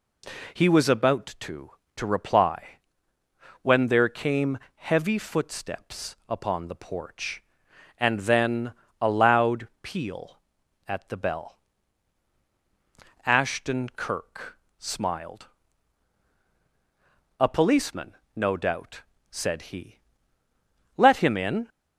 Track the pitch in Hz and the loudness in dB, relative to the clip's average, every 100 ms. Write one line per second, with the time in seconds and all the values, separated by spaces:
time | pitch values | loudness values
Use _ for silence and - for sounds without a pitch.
0 | _ _ - - - - 180 165 139 117 | _ _ -20 -18 -18 0 4 4 4 2
1 | 131 139 - - - 76 69 _ _ - | 2 0 -4 -16 -12 -12 -14 _ _ -10
2 | 107 101 - 110 87 80 - - _ _ | -4 -4 4 4 4 0 -16 -20 _ _
3 | _ _ _ _ - _ 131 127 127 120 | _ _ _ _ -20 _ 2 4 4 2
4 | 120 - 151 139 139 135 - _ - 160 | 2 -2 -2 -2 -2 -6 -12 _ -2 0
5 | 160 220 - 165 - - - 85 _ - | 0 -4 -4 -4 -4 -10 -12 -14 _ -14
6 | - - _ 113 107 87 85 - - 90 | -14 -16 _ -6 -4 -6 -6 -14 -10 -10
7 | 78 - - - _ _ _ - - _ | -10 -12 -12 -12 _ _ _ -20 -20 _
8 | 120 107 98 117 117 117 120 - _ _ | 0 0 2 2 2 -2 -6 -12 _ _
9 | 113 107 117 117 117 117 117 _ - 190 | -2 4 4 6 2 -2 -10 _ -12 -8
10 | 110 92 - _ _ _ _ _ - 98 | -8 -10 -16 _ _ _ _ _ -10 -10
11 | _ 101 95 80 85 _ _ _ _ _ | _ -6 -4 -4 -10 _ _ _ _ _
12 | _ _ _ _ _ _ _ _ _ _ | _ _ _ _ _ _ _ _ _ _
13 | - _ - 123 135 - - 127 123 - | -20 _ 0 2 2 -6 -6 -4 -6 -10
14 | - 92 - - - _ _ _ - - | -6 -8 -8 -18 -18 _ _ _ -12 -4
15 | 98 82 82 104 - _ _ _ _ _ | -4 -4 -10 -18 -20 _ _ _ _ _
16 | _ _ _ _ _ _ _ _ _ _ | _ _ _ _ _ _ _ _ _ _
17 | _ _ _ _ 127 - 170 220 - 92 | _ _ _ _ 0 2 2 2 0 -10
18 | 71 _ _ - 101 95 92 85 - - | -14 _ _ -2 -2 0 -2 -4 -10 -20
19 | _ _ _ - 98 82 - 95 110 _ | _ _ _ -6 -6 -6 -10 -14 -16 _
20 | _ _ _ _ _ _ _ _ _ - | _ _ _ _ _ _ _ _ _ 6
21 | 247 254 160 101 95 185 233 _ _ | 6 8 0 2 -2 -4 -6 _ _